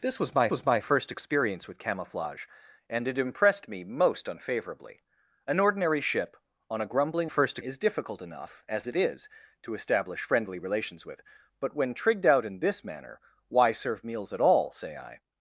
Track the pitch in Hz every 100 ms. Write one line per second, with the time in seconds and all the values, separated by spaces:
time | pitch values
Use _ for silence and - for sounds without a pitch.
0 | 262 - 143 135 117 139 - 117 - 143
1 | - - - 147 117 90 - 92 113 95
2 | 87 95 76 71 - - - - _ 117
3 | 120 131 131 - 202 196 - 95 90 131
4 | 175 - - 82 - 120 95 73 55 -
5 | _ _ _ _ - 165 202 196 170 151
6 | - 110 87 _ _ _ _ 110 104 123
7 | 147 165 165 - 135 - 120 135 208 -
8 | 120 101 87 73 76 - - 107 120 160
9 | 175 69 - - - _ - 107 - 110
10 | 90 87 - 123 101 90 90 107 107 82
11 | 80 69 _ - _ _ 135 147 127 120
12 | 220 214 175 139 107 95 175 - 104 76
13 | 64 57 _ _ _ 120 120 113 131 110
14 | 117 113 98 98 151 151 73 - 85 71
15 | 64 60 _ _